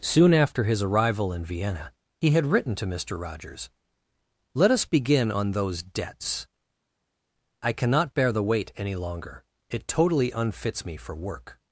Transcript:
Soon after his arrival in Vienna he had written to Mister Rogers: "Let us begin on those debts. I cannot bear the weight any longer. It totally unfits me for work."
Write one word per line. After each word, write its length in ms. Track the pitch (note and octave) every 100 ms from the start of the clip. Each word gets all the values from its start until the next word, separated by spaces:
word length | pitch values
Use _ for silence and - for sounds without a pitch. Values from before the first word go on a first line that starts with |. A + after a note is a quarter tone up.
Soon 300 | - F#3+ F3
after 300 | D#3+ C#3+ -
his 180 | G#2+ G#2+
arrival 500 | G2 G#2 A2+ G#2 G2
in 140 | F2
Vienna 460 | E2 F2 G2+ F2+ D#2 _ _ _
he 120 | D#3+
had 160 | D#3+ C#3+
written 260 | G#3+ -
to 140 | G2+ F#2+
Mister 280 | F2 -
Rogers: 540 | F2 E2+ D#2 - - - _ _ _ _ _ _ _ _
"Let 160 | B2+ G3+
us 120 | B3
begin 480 | - D#3 B2 C#3+ A2+
on 220 | G2+ G2+
those 320 | G2 G2 E2+
debts. 640 | - - - - - - - _ _ _ _ _ _ _ _ _ _ _
I 100 | A#2+
cannot 440 | A2+ A#2+ C#3 E3 -
bear 160 | B2+
the 100 | A2
weight 300 | G2+ A2+ F#2+ -
any 200 | G2 F#2+
longer. 480 | F2 F2 - - _ _ _
It 180 | A#2 -
totally 440 | - F3 D#3+ B2
unfits 520 | A2+ A2+ - A#2 -
me 120 | F#2 D#2
for 180 | -
work." 460 | D#2+ F#2+ E2 - - _